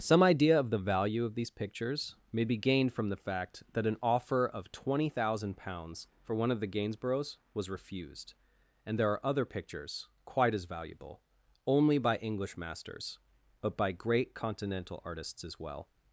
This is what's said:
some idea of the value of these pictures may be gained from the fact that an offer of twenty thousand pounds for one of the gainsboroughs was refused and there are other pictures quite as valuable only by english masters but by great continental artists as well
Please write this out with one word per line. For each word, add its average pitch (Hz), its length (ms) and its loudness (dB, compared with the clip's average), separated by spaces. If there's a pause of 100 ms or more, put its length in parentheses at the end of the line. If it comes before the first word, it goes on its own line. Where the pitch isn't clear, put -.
some 175 220 6
idea 160 360 6
of 123 120 0
the 107 80 2
value 101 460 2
of 110 100 -6
these 117 160 -4
pictures 117 640 -6 (180)
may 113 100 2
be 113 140 2
gained 131 340 4
from 107 180 -2
the 98 120 -2
fact 92 400 -6 (120)
that 113 120 0
an 110 160 2
offer 123 460 2
of 101 240 -8
twenty 143 380 0
thousand 110 500 -2
pounds 82 500 -10 (160)
for 110 140 -2
one 117 140 2
of 113 100 0
the 104 80 -4
gainsboroughs 110 680 -2 (180)
was 95 160 -4
refused 87 640 -10 (520)
and 110 120 -2
there 107 140 4
are 104 160 0
other 139 160 0
pictures - 640 -8 (160)
quite 120 320 2
as 95 80 -2
valuable 82 560 -12 (480)
only 147 300 6
by 120 220 2
english 107 380 -4
masters - 600 -10 (400)
but 104 160 -2
by 98 160 2
great 117 420 0
continental 98 680 -6
artists 82 400 -10
as 80 160 -12
well 73 300 -10 (240)